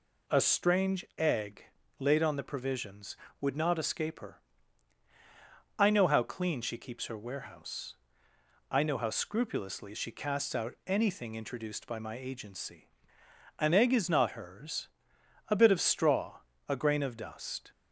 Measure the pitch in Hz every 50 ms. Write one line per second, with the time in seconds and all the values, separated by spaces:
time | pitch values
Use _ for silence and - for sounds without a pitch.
0 | _ _ _ _ _ _ - 139 - - - - - 175 175 190 190 190 190 180
1 | - _ _ - 160 156 127 110 104 101 98 - - - _ _ _ _ _ _
2 | 135 139 151 156 160 156 147 139 131 - - 131 123 135 135 120 - 101 98 104
3 | 104 - - _ - - _ _ - 139 131 147 160 170 170 160 151 - - -
4 | 156 160 156 - - 95 92 _ _ _ _ _ _ _ _ _ _ _ _ _
5 | _ _ _ _ - - - - - - - - _ _ _ - 202 208 208 214
6 | 190 147 147 131 113 - - - 180 180 160 120 113 - 123 117 - - 120 -
7 | - - 113 104 107 120 135 135 113 104 90 82 78 - - - - - - _
8 | _ _ _ _ _ _ _ _ _ _ _ _ _ _ 131 139 156 156 139 117
9 | 123 110 - - - _ - 220 247 233 - 123 98 95 - - - 101 104 -
10 | - 120 - - - 147 143 143 - - - 123 110 123 - _ _ - 190 208
11 | 226 208 - - 123 113 110 113 113 - - 117 113 107 107 - - - 120 110
12 | 110 110 110 127 131 131 135 117 - 104 98 - - - 90 82 _ _ _ _
13 | _ _ _ _ - - - - - - _ - 156 151 165 196 247 240 254 233
14 | 175 - 170 143 123 104 - - 92 87 92 104 139 160 - - - _ _ _
15 | _ _ _ _ _ _ _ - _ - 214 185 226 214 196 160 - - - -
16 | 165 156 135 107 87 87 - - _ _ _ _ _ - 143 127 151 147 147 147
17 | 143 131 117 110 107 78 73 - - - - - _ - _ _ _ _